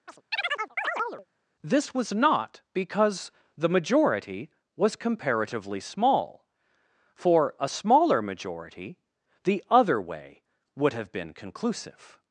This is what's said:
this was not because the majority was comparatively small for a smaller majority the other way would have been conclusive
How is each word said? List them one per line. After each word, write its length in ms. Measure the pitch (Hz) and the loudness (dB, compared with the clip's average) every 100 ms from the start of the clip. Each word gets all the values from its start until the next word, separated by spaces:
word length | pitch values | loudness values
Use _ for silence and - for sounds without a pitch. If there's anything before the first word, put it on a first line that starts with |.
| - - _ 831 640 571 427 - 466 659 466 - - _ _ _ | -20 -20 _ -6 -4 -4 -4 -4 -4 -2 -4 -6 -16 _ _ _
this 300 | 151 262 - | 0 0 2
was 220 | 254 226 | -4 -2
not 480 | 202 294 185 110 - _ | 2 2 2 -2 -14 _
because 600 | 180 185 190 214 185 - _ _ - | -6 -4 2 2 2 -12 _ _ -2
the 120 | 165 | 2
majority 800 | 185 156 269 294 107 101 95 143 _ _ - | 2 4 4 4 0 -4 -10 -10 _ _ -2
was 180 | 208 | -2
comparatively 840 | - 233 226 143 113 107 117 98 98 | 0 -4 -2 0 0 -2 -4 -6 -8
small 680 | - - 247 151 90 - _ _ _ _ _ _ _ _ | -8 -2 2 2 -2 -14 _ _ _ _ _ _ _ _
for 400 | 180 165 139 - | 4 4 2 -2
a 100 | 135 | -6
smaller 540 | - 202 269 339 127 | -4 4 4 6 2
majority 760 | 104 92 95 82 82 - 95 180 _ _ _ _ | 0 -6 -8 -10 -12 -14 -14 -16 _ _ _ _
the 200 | - 202 _ | -2 -2 _
other 280 | 240 202 120 | 4 6 0
way 440 | 85 80 69 71 _ _ _ | -2 -10 -12 -20 _ _ _
would 180 | - 143 | -2 0
have 180 | 117 104 | 0 -8
been 220 | 98 82 | -8 -10
conclusive 880 | 76 98 - 240 - - - - - _ | -12 -16 -6 -6 -6 -12 -20 -20 -20 _